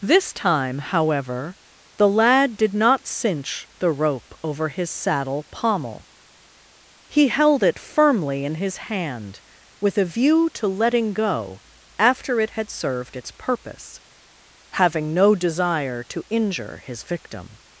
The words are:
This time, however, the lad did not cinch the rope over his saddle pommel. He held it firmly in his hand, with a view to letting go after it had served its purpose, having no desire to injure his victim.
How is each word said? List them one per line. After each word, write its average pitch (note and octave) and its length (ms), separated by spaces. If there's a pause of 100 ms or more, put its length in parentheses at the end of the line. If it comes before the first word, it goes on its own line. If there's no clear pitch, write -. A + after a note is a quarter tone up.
This D#4+ 300
time, C#3 460
however, D3 760 (400)
the G#3 120
lad A#3 480
did G#3+ 160
not A3+ 320
cinch - 720
the F3+ 140
rope C#3+ 420 (100)
over D#3 260
his E3+ 200
saddle C#3+ 640
pommel. C#3+ 560 (960)
He D4 220
held C#4+ 340
it F3+ 160
firmly F3 680
in D3 120
his F#3 220
hand, B2+ 640 (380)
with G3+ 200
a G3 60
view D4+ 480
to - 140
letting A3 460
go C3+ 480 (380)
after A#3+ 400
it A3 120
had G#3+ 200
served B2+ 440
its C3 160
purpose, - 680 (720)
having D#3 420
no G3+ 220
desire D#3+ 720
to - 260
injure F#3+ 520
his B2 200
victim. - 560 (220)